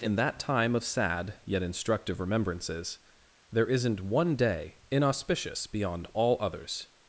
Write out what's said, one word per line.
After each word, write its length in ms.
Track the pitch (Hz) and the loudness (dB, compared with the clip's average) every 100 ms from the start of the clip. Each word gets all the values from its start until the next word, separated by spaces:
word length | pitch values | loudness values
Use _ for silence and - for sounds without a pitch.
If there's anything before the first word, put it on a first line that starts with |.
In 140 | 113 | 2
that 240 | 101 135 - | 2 0 -2
time 360 | - 131 117 | 0 2 4
of 80 | 120 | 2
sad, 520 | - - 95 87 92 - | 0 0 0 0 -4 -8
yet 160 | - 95 | -2 0
instructive 580 | 90 87 - 107 - 90 | 0 -4 0 0 0 -4
remembrances, 800 | 92 110 92 87 - 82 85 - _ _ _ _ _ | 0 0 0 -2 -6 -6 -8 -12 _ _ _ _ _
there 160 | 110 113 | 0 2
isn't 340 | 131 120 101 | 2 2 -2
one 340 | 95 123 175 | 0 2 2
day, 420 | 143 120 85 76 - - | 2 2 0 -6 -14 -2
inauspicious 800 | 135 143 131 - - - - - | 2 2 0 -2 -4 -4 -8 -6
beyond 400 | 107 98 87 85 | -2 -2 -4 -4
all 240 | 104 120 123 | 0 2 2
others. 500 | 101 - 69 - - _ | 0 -4 -8 -10 -10 _